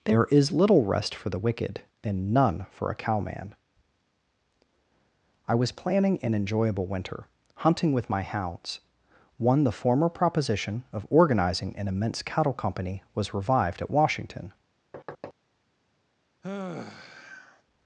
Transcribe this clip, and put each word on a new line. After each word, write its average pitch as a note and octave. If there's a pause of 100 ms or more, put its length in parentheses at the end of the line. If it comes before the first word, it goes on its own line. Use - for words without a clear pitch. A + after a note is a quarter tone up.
There A2+
is C#3+
little E3+
rest G2
for -
the F#2
wicked - (200)
and G2
none A2
for G2
a F#2+
cowman. G#2 (1900)
I A2+
was A#2+
planning G3
an A2+
enjoyable G#2
winter, F#2 (300)
hunting E3
with B2
my G2
hounds, F2+ (560)
one B2+
the A#2+
former C3
proposition C3
of G#2
organizing G#2
an G2+
immense G2
cattle C#3+
company F#2+ (120)
was G#2
revived G2
at -
Washington. - (3250)